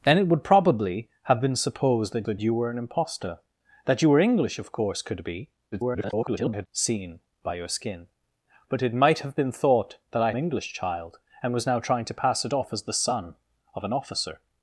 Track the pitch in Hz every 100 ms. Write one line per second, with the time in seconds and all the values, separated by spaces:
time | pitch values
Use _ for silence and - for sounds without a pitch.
0 | - 170 185 165 - 196 180 113 98 92
1 | - _ - 120 135 127 143 - 135 117
2 | 104 120 107 101 107 117 120 120 120 -
3 | - - 95 85 _ _ _ _ - 131
4 | 160 143 214 254 247 - 104 - 104 92
5 | - 92 90 87 143 _ _ 104 123 123
6 | - 107 120 107 123 104 98 - - 110
7 | 90 82 _ _ 85 87 87 - 117 87
8 | 85 _ _ _ _ _ _ 123 123 120
9 | 143 156 139 147 135 - 147 120 - -
10 | _ 117 113 113 170 123 - - 92 85
11 | 82 - _ - 123 120 131 120 - 123
12 | 113 - 131 117 123 139 - 110 - -
13 | - 120 87 - _ _ _ - 101 131
14 | - - - 76 _ _